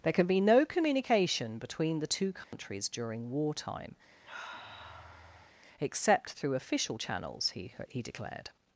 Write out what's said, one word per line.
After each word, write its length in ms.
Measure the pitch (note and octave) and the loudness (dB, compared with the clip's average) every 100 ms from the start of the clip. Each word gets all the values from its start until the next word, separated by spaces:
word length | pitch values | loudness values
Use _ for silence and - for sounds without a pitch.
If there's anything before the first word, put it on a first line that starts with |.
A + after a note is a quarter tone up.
"There 100 | E3 | 4
can 120 | D#3+ | 4
be 160 | F3+ F#3+ | 4 6
no 240 | G3+ A#3+ | 8 8
communication 920 | D4+ F4+ D#4+ C4+ - A3 F3 - A#2 A2+ | 8 2 2 2 4 4 4 0 -4 -6
between 400 | B2+ - D#3+ D#3+ | -8 -2 0 0
the 80 | D3+ | -2
two 260 | - F#3+ | 0 -2
countries 560 | - - - - G2+ - | -4 -14 -14 -10 -6 -6
during 400 | - A#2 A2+ A#2+ | -6 -6 -6 -4
wartime, 680 | C#3 D3+ D3 - G#2 - - - - - - - - - - - - - - - - - - - - | 0 0 -2 -6 -8 -10 -16 -20 -20 -16 -14 -12 -14 -14 -16 -18 -18 -18 -20 -20 -20 -20 -20 -20 -6
except 520 | C#3+ - - G3 - | -4 0 4 4 2
through 220 | - C#3+ | -6 -2
official 420 | C3 - D4 - | -2 0 -2 -2
channels," 560 | A#2 - F#2 D2 A1+ - | -4 -4 -4 -6 -4 -6
he 240 | - F#2 - - | -6 -12 -12 -8
he 140 | B2+ | -8
declared. 480 | A2 - - - - _ _ | -8 -8 -10 -10 -14 _ _